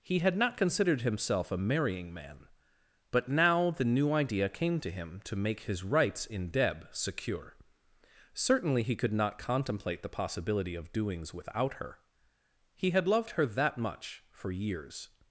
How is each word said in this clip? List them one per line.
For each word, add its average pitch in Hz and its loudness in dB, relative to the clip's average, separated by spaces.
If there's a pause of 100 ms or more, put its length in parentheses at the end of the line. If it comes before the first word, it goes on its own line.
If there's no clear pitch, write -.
He 180 0
had 175 2
not 233 0
considered 175 2
himself 107 0
a 95 0
marrying 95 0
man. 71 -14 (600)
But 123 2
now 170 4
the 147 0
new 139 4
idea 113 2
came 170 0
to 90 -4
him 87 -8
to - -4
make 104 0
his 92 -4
rights 117 0
in 92 -6
Deb 87 0
secure. - -6 (800)
Certainly 170 2
he 123 0
could 107 0
not 107 0
contemplate 113 -2
the 90 -8
possibility 92 -2
of 80 -10
doings 92 -2
without 117 -4
her. - -12 (760)
He 185 2
had 180 2
loved 220 2
her 160 2
that 123 0
much - -6
for - -6
years. 92 -4 (220)